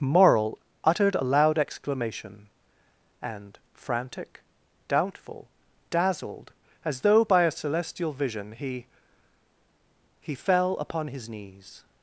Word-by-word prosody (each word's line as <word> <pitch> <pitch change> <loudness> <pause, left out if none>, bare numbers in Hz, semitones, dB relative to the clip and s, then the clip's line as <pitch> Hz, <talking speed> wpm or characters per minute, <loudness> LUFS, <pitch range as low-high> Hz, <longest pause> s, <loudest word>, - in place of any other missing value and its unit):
Morrel 135 - +6 0.3
uttered 200 +5 +4
a 185 - 0
loud 150 +4 +4
exclamation, 110 -8 -4 0.7
and 100 -2 -10
frantic, 125 +1 -6 0.5
doubtful, - - -2 0.4
dazzled, 175 0 -2 0.3
as 145 -5 -4
though 215 +2 +7
by 185 -5 +5
a 165 - +3
celestial 165 +2 -3
vision, 110 -7 -5
he 125 0 -7 1.3
he 150 - -7
fell 180 +5 +2
upon 155 +1 -4
his 130 -5 -10
knees. 100 -2 -14
145 Hz, 105 wpm, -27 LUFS, 115-170 Hz, 1.3 s, though